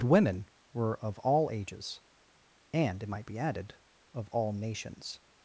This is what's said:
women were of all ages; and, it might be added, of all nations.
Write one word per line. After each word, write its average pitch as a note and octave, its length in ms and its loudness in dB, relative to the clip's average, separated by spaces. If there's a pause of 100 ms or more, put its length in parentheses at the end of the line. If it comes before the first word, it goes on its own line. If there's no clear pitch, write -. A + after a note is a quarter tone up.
women B2 440 6 (240)
were A2+ 260 0
of G#2+ 220 -4
all C#3 300 2
ages; - 520 -8 (720)
and, A2 280 2
it G#2 80 -6
might G#2 160 -6
be G#2+ 140 -8
added, G#2 360 -4 (380)
of A2+ 180 -6
all A2 200 0
nations. - 680 -6 (240)